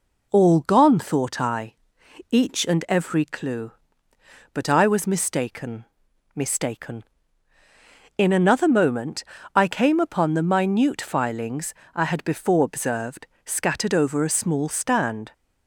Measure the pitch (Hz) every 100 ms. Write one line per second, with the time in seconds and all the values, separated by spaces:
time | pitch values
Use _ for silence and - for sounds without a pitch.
0 | _ _ _ 202 180 165 - 202 302 202
1 | - 147 127 - 123 117 110 _ _ _
2 | _ - - 233 254 - - 165 - 185
3 | - 160 151 - 139 120 113 _ _ _
4 | _ _ _ - _ - 139 147 208 208
5 | 190 190 - 147 123 - 123 113 117 _
6 | _ _ _ - 135 - 131 113 - 117
7 | - _ _ _ _ _ _ _ _ _
8 | _ - 190 190 185 247 339 233 160 120
9 | 127 - - - - 196 196 - 269 320
10 | 330 - 160 160 170 190 190 202 277 -
11 | - 143 120 113 113 135 165 - - -
12 | 160 170 - 156 - 175 135 - 131 117
13 | 113 - - _ - - 175 139 208 185
14 | 143 147 156 - 175 147 151 - - 240
15 | 123 110 110 _ _ _